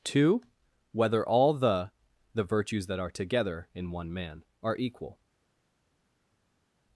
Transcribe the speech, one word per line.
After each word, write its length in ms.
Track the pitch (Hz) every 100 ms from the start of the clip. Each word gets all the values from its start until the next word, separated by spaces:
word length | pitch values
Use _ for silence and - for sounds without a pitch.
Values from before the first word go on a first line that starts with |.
Two 380 | - 143 151 233 - _ _ _ _
Whether 300 | 110 110 110
All 300 | - 117 139
the 380 | 147 127 92 95 _ _ _ _
the 100 | 113
Virtues 440 | 92 107 101 107 92
That 120 | 92
Are 120 | 90
Together 580 | - 92 120 98 82 -
in 160 | 90 90
One 200 | 85 82
Man, 320 | 90 85 78 _ _
Are 120 | 113
Equal? 440 | 110 123 - 65 - _ _ _ _ _ _ _ _ _ _ _ _ _ _ _ _ _